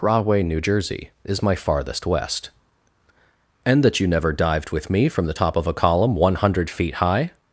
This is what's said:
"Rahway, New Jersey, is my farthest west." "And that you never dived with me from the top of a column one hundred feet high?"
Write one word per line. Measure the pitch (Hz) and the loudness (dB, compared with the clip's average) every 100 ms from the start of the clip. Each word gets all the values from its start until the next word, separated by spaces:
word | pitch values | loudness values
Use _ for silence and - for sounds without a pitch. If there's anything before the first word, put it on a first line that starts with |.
"Rahway, | 104 113 104 101 | 2 2 2 2
New | 87 80 | 2 -2
Jersey, | 90 104 92 - - _ | 0 -2 -2 -8 -12 _
is | - 98 | -8 -2
my | 104 | 0
farthest | 92 - 73 64 - | 0 0 -2 -4 -6
west." | - 82 - - - _ _ _ _ _ _ _ _ _ _ _ | -2 -2 -2 -10 -12 _ _ _ _ _ _ _ _ _ _ _
"And | - 139 | 2 4
that | 131 - | 4 2
you | 95 | 2
never | 82 82 | 2 0
dived | 73 82 78 - | 0 0 0 -2
with | 78 - | -6 -2
me | 92 151 | 0 0
from | - 85 | 0 -4
the | |
top | - 87 85 | 0 0 0
of | 82 | -2
a | |
column | 82 90 87 117 | 0 2 4 2
one | 90 92 92 | 2 2 2
hundred | 101 92 85 | 0 0 -4
feet | - 85 | -4 -4
high?" | - 87 101 170 _ _ | 0 0 0 -4 _ _